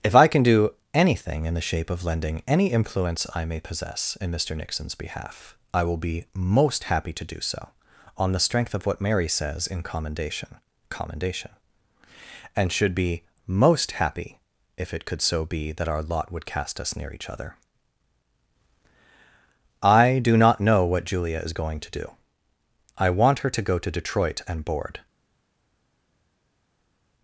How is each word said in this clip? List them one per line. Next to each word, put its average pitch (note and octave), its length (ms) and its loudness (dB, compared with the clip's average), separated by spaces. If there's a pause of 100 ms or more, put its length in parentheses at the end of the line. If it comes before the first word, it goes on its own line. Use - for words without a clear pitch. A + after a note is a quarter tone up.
If G#2 120 2
I D3 120 12
can D3+ 140 4
do A2+ 300 6 (220)
anything D3 520 2
in D#2+ 80 0
the E2 80 0
shape - 300 -2
of F2 120 -4
lending D#2+ 440 -2
any F3+ 240 2
influence F#2+ 640 0
I E2+ 100 -2
may E2 140 -6
possess - 600 -8
in F2+ 120 -4
Mister E2+ 240 -4
Nixon's - 400 -8
behalf - 600 -14 (200)
I F2+ 80 4
will E2+ 140 0
be E2 360 -4
most G#2 520 0
happy D#2+ 280 -2
to E2 120 -10
do D#2+ 140 -12
so - 300 -10 (480)
on F#2+ 140 0
the F#2 80 0
strength A#2+ 340 0
of G2 120 -6
what - 140 -2
Mary G2 300 0
says D#2 380 -4
in F2+ 160 -6
commendation D#2 720 -6 (340)
commendation, - 600 -6 (1000)
and F#2+ 160 0
should F#2+ 240 0
be F2 300 -2 (240)
most B2 460 2
happy - 440 -4 (400)
if F2+ 160 -8
it E2 120 -8
could - 160 -6
so D#2+ 240 0
be D#2 260 -6
that D#2+ 160 -4
our D#2 140 -2
lot D#2+ 320 -4
would E2 120 -10
cast - 360 -8
us - 160 -6
near D2 160 -10
each - 160 -12
other. - 260 -10 (2250)
I A#2+ 400 8
do A#2 160 4
not A2+ 240 6
know G2+ 260 4
what F2 180 0
Julia E2+ 340 -2
is E2 160 -6
going D#2 280 -4
to - 100 -16
do. - 200 -8 (840)
I F#2 140 2
want A#2+ 280 4
her C3 120 -2
to A2 100 -2
go F#2 160 0
to E2+ 140 -4
Detroit E2+ 560 -2
and D#2+ 180 -6
board. - 360 -6 (2250)